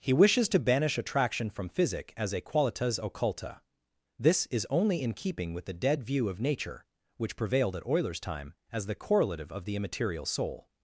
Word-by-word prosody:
He 130 - +3
wishes 210 - +7
to 190 - +6
banish 145 +1 +3
attraction 120 -5 0
from 100 -3 -7
physic 180 - -1
as 105 -3 -2
a - - -2
qualitas 125 -5 +1
occulta. - - -4 0.6
This 160 +8 +5
is 115 -5 -1
only 175 -4 +2
in 115 -2 -1
keeping 100 - -5
with 90 +1 -8
the 95 - -6
dead 135 - +1
view 130 -1 0
of 95 +1 -5
nature 140 +1 -3 0.3
which 115 - -4
prevailed 120 -3 +1
at 85 - -8
Euler's - - 0
time 70 +1 -8 0.2
as 110 -3 -3
the 105 0 -4
correlative 85 - +1
of 100 -3 -8
the 105 -1 -3
immaterial 95 -4 -3
soul. - - -3
115 Hz, 190 wpm, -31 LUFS, 100-145 Hz, 0.6 s, wishes